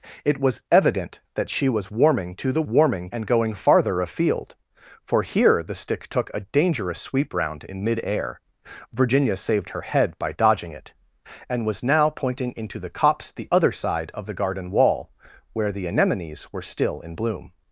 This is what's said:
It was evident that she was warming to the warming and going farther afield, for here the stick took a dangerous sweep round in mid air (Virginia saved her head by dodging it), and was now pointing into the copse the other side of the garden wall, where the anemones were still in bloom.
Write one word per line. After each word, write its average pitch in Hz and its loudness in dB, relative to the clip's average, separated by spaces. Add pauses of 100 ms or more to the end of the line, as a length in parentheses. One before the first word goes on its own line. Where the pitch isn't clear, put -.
(240)
It 143 2
was 135 0
evident 131 2 (140)
that 104 0
she - 0
was 107 -2
warming 107 2
to 131 -2
the 151 0
warming 110 2
and 113 -4
going 113 2
farther 107 4
afield, - -2 (480)
for 110 2
here 160 4
the 98 -8
stick - -6
took - -2
a 101 -6
dangerous 139 0
sweep - -4
round 78 -4
in 95 -8
mid 113 0
air 78 -4 (520)
(Virginia 123 2
saved 104 -2
her 87 -8
head 90 0
by 80 -4
dodging 104 2
it), 67 -16 (560)
and 120 -2
was 107 -2
now 151 2
pointing 127 -4
into 110 -8
the 87 -8
copse - 0
the - -10
other 165 4
side 82 -4
of 104 -10
the 98 -8
garden 95 -4
wall, 101 2 (420)
where 104 -2
the 92 -4
anemones 98 -2
were 92 -8
still 90 -4
in 82 -10
bloom. 90 -6 (180)